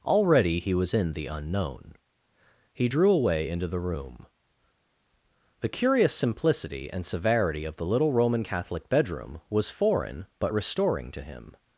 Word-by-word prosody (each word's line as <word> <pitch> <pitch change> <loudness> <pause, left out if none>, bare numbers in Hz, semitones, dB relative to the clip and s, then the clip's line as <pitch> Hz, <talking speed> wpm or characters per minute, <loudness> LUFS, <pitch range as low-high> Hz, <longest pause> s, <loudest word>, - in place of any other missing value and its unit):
Already 165 - +4
he 95 +2 -3
was 90 -1 0
in 95 -8 +1
the 75 0 -7
unknown. 75 0 -6 0.8
He 125 -1 0
drew 165 +11 +4
away 85 - +2
into 85 +1 -3
the 90 +1 -4
room. 70 -9 -7 1.4
The - - -2
curious 255 -1 +3
simplicity 115 - 0
and 90 -2 -6
severity 85 -5 0
of 80 +1 -8
the 85 - -5
little 125 - +2
Roman 120 -1 +2
Catholic 90 -4 -6
bedroom 85 - -1
was 105 0 0
foreign 210 +1 -1
but - - -1
restoring - - -1
to - - -10
him. - - -16
90 Hz, 150 wpm, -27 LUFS, 80-120 Hz, 1.4 s, Already